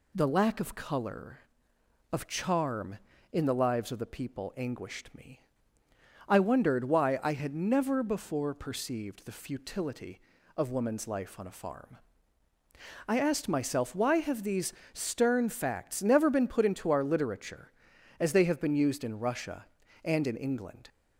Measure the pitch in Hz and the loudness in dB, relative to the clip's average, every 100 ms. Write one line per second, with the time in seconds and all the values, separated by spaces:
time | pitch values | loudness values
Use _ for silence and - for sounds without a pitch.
0 | _ 185 143 165 220 220 185 - - 139 | _ 0 2 4 4 2 -6 -8 -4 -4
1 | 110 - - - _ _ _ _ _ _ | -2 -8 -14 -18 _ _ _ _ _ _
2 | _ 147 - - - 170 147 113 92 101 | _ -6 -4 -6 0 0 0 -2 -6 -12
3 | _ _ _ 175 143 127 127 120 104 117 | _ _ _ 0 2 4 4 2 -2 -6
4 | 113 - 120 - 98 - 123 120 - - | -8 -6 -8 -6 -8 -6 -6 -6 -8 -12
5 | - - - - _ _ _ _ _ _ | -14 -20 -20 -20 _ _ _ _ _ _
6 | - - - 202 190 262 175 127 127 160 | -20 -20 4 6 6 4 4 2 4 4
7 | 139 135 151 143 147 151 190 269 269 269 | 4 2 0 -2 -4 -2 2 2 2 -2
8 | 220 208 - 151 143 139 139 127 - 117 | 0 -4 -2 -2 -2 -4 -8 -8 -6 -6
9 | 104 - - - - 135 - 202 156 - | -6 -10 -16 -14 -10 -10 -6 -6 -6 -6
10 | 95 98 _ _ _ - 135 127 117 110 | -14 -14 _ _ _ -4 -2 0 -2 -4
11 | - 101 92 - 92 - 90 - - 120 | -4 -6 -6 -12 -14 -10 -12 -12 -16 -20
12 | _ _ _ _ _ _ _ - - - | _ _ _ _ _ _ _ -20 -20 -14
13 | - 240 294 294 - 143 123 135 127 180 | -2 2 2 0 0 -2 0 0 0 0
14 | 240 330 294 240 202 190 165 - - - | 2 2 0 -4 -2 -2 -2 -8 -18 -8
15 | - - 240 247 233 - 143 101 - - | -8 2 4 4 0 -2 -4 -4 -8 -2
16 | 202 285 311 262 247 - 214 190 170 143 | 4 6 6 4 2 2 2 2 2 2
17 | 139 160 131 95 - - - _ _ - | 4 2 0 -4 -10 -14 -18 _ _ -20
18 | - - 165 190 175 156 156 147 143 131 | -20 -2 2 4 4 2 2 4 2 2
19 | 117 107 120 120 - 92 - _ _ - | -6 -2 -4 -4 -8 -12 -14 _ _ -10
20 | - 156 135 113 135 127 92 - - _ | 0 0 0 -2 -4 -4 -6 -14 -20 _
21 | _ | _